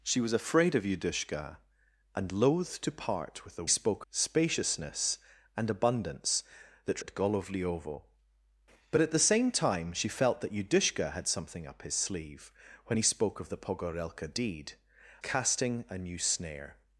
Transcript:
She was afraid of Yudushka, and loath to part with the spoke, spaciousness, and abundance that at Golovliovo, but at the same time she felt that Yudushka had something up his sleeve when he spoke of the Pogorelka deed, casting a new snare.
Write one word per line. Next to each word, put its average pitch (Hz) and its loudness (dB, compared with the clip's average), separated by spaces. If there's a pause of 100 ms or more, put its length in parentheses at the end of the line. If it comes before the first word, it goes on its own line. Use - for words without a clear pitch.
She - 0
was 113 2
afraid 165 4
of 107 4
Yudushka, 85 -2 (580)
and 92 -2
loath 139 2
to - -2
part - -6
with - -18
the 87 -6
spoke, - 2
spaciousness, - -2 (380)
and 110 0
abundance 101 0 (440)
that - -2
at - -12
Golovliovo, 90 -2 (880)
but - 4
at 156 4
the 160 2
same 240 6
time 87 2
she - -2
felt 120 2
that - -4
Yudushka 104 2
had 87 -4
something 82 -4
up - -16
his 73 -6
sleeve 78 -6 (340)
when 113 0
he 110 2
spoke - 2
of 90 -10
the 90 -6
Pogorelka 82 -6
deed, 87 -4 (440)
casting 123 0
a 95 -6
new 87 -6
snare. 73 -4 (220)